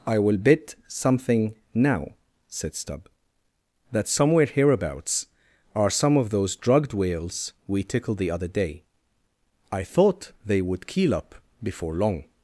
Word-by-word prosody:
"I 110 -1 +1
will 105 0 +3
bet 150 +9 +4
something 120 -4 +1 0.2
now," 130 +3 +1 0.3
said - - -7
Stubb, - - -9 0.8
"that 105 -1 -1
somewhere 155 +1 +5
hereabouts 140 -2 +1 0.5
are 105 -1 +3
some 145 +9 +4
of 120 -6 0
those 100 -3 0
drugged 125 +5 +3
whales 90 -3 -3 0.2
we 100 0 -1
tickled 115 -1 -3
the 95 -3 -1
other 85 +1 -4
day. 90 -4 -4 0.9
I 95 0 -3
thought 190 - +2
they 100 -3 +1
would 90 0 -5
keel 185 -3 +1
up - - -7 0.3
before 80 -2 -6
long." 95 -4 -1
110 Hz, 140 wpm, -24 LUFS, 95-140 Hz, 0.9 s, somewhere